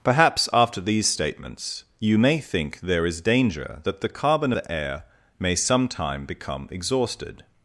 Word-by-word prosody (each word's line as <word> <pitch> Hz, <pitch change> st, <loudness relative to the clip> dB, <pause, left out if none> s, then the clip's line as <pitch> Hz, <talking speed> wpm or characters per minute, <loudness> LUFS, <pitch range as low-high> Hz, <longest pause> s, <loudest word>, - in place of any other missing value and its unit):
Perhaps, 130 Hz, +6 st, +5 dB
after 120 Hz, -3 st, +4 dB
these 105 Hz, +2 st, +2 dB
statements, 110 Hz, 0 st, -3 dB, 0.2 s
you 110 Hz, 0 st, +3 dB
may 135 Hz, +8 st, +5 dB
think 80 Hz, -, -4 dB
there 85 Hz, -2 st, 0 dB
is 85 Hz, -1 st, -3 dB
danger 120 Hz, +4 st, +1 dB
that -, -, -4 dB
the -, -, -2 dB
carbon 150 Hz, -1 st, +1 dB
the -, -, -4 dB
air 75 Hz, -5 st, -4 dB, 0.4 s
may 90 Hz, -1 st, 0 dB
sometime 90 Hz, -, 0 dB
become 70 Hz, 0 st, -9 dB
exhausted. 120 Hz, +6 st, -3 dB
110 Hz, 150 wpm, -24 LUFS, 85-125 Hz, 0.4 s, Perhaps